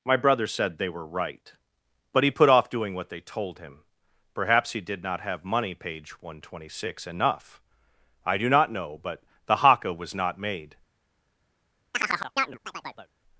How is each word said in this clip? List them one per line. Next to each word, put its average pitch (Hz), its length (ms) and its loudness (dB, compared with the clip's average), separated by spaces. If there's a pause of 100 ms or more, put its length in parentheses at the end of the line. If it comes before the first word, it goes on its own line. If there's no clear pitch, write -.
My 131 140 4
brother 120 300 4
said 92 320 -2
they 95 100 0
were 82 160 -8
right; 80 480 -6 (580)
but 131 120 4
he 143 80 2
put 143 180 6
off 127 220 6
doing 107 240 -4
what 90 160 -6
they 87 100 -10
told 95 380 -8
him. 76 260 -18 (480)
Perhaps 113 400 2
he 110 80 -4
did 95 220 -8
not 92 180 -4
have 90 240 -8
money 101 300 -2
page 80 480 -12
one 80 140 -12
hundred 78 80 -20
twenty 80 420 -12
six - 200 -10
enough, 92 540 -2 (640)
I 95 140 0
do 113 100 0
not 143 240 4
know; 80 300 -8
but 85 200 -8 (220)
the 107 120 4
haka 123 360 6
was 85 220 -8
not 90 240 -2
made 95 380 -8 (2750)